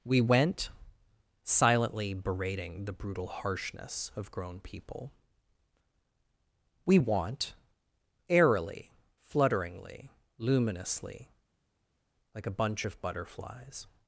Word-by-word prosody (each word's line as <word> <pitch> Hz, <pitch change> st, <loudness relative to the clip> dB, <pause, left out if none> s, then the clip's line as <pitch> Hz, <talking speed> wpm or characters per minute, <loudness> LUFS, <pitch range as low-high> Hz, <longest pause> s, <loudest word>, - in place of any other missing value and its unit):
We 130 Hz, +1 st, +4 dB
went, 125 Hz, -, +4 dB, 0.7 s
silently 115 Hz, -4 st, +4 dB
berating 95 Hz, -1 st, -5 dB
the 100 Hz, -, -7 dB
brutal 95 Hz, -1 st, -8 dB
harshness -, -, -6 dB
of 105 Hz, -2 st, -9 dB
grown 90 Hz, 0 st, -9 dB
people. 90 Hz, -, -13 dB, 1.7 s
We 190 Hz, +1 st, +8 dB
want, 105 Hz, -, +1 dB, 0.7 s
airily, 165 Hz, -, +4 dB, 0.3 s
flutteringly, 130 Hz, -1 st, -1 dB, 0.3 s
luminously, 115 Hz, -7 st, -1 dB, 1.1 s
like -, -, -12 dB
a -, -, -2 dB
bunch 105 Hz, +1 st, -2 dB
of -, -, -7 dB
butterflies. 125 Hz, +7 st, -10 dB
105 Hz, 85 wpm, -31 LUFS, 95-125 Hz, 1.7 s, We